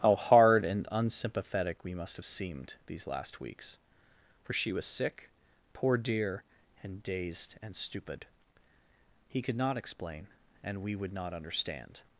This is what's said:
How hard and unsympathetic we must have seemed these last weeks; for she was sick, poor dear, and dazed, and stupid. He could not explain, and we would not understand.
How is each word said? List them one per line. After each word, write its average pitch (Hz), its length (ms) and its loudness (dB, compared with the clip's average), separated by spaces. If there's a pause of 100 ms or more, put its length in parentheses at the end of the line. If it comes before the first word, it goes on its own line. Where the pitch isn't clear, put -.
How 107 140 8
hard 113 500 8
and 95 260 0
unsympathetic 104 920 -2
we 90 100 -6
must 85 240 -6
have - 80 -8
seemed 78 520 -4 (100)
these - 200 -10
last 67 360 -6
weeks; - 360 -10 (640)
for - 120 -8
she - 180 -2
was 92 140 -2
sick, - 440 -2 (440)
poor 127 240 4
dear, 110 460 -2 (380)
and 95 220 -12
dazed, 90 560 -4
and 107 160 -12
stupid. - 500 -6 (1000)
He 127 140 -4
could 117 160 -2
not 131 220 0
explain, 82 480 -8 (360)
and 98 200 -4
we 104 120 -2
would 95 200 -4
not 90 180 -4
understand. 78 680 -6 (200)